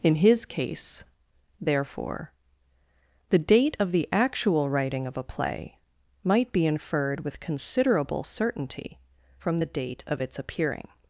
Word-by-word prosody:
In 160 -2 +6
his 225 +8 +6
case, - - -4 0.6
therefore, 140 - -3 1.0
the 185 - +6
date 230 - +5
of 200 -3 +1
the 175 -4 +1
actual 200 - +2
writing 135 -1 -1
of 125 - -9
a 130 - -4
play - - -6 0.5
might 230 +6 +3
be 175 -4 +3
inferred 150 -2 -1
with 145 -2 -7
considerable 170 - +1
certainty 145 - -3 0.4
from 165 - -1
the 165 -1 0
date 125 -5 -6
of 150 -3 -3
its 130 0 -5
appearing. - - -3
155 Hz, 135 wpm, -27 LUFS, 140-205 Hz, 1.0 s, In